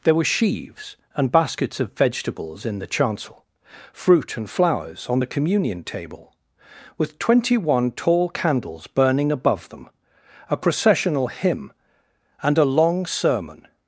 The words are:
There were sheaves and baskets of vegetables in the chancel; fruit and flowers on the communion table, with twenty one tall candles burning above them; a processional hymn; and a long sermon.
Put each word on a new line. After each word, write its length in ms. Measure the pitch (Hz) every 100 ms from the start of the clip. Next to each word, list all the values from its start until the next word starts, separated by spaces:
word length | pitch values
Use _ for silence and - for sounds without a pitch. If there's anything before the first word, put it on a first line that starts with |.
There 120 | 165
were 100 | 160
sheaves 720 | 151 - 220 98 69 - - - _
and 160 | - 131
baskets 480 | 165 151 - 127 -
of 140 | 120
vegetables 720 | - 131 123 - 92 80 82
in 140 | 113 101
the 80 | 95
chancel; 580 | - 127 104 - - _ _ _ - -
fruit 420 | - - 175 -
and 140 | - 104
flowers 560 | - 175 113 80 82 -
on 120 | 127
the 100 | 127
communion 560 | 143 151 202 143 90
table, 540 | - 95 85 82 - _ _ _ - - - -
with 220 | 151 _
twenty 380 | - 240 226 240
one 340 | 160 127 123
tall 380 | - - 175 175
candles 580 | - 170 131 101 80 -
burning 460 | - 131 131 147
above 380 | 143 131 95 -
them; 180 | 113 120 _ _ _ _ - -
a 80 | 147
processional 720 | 175 - 220 196 185 147 123
hymn; 460 | - 185 98 67 _ _ _ _ _ _ _
and 140 | 147 151
a 80 |
long 420 | 139 135 165 180 180
sermon. 600 | - 165 117 78 78 _ _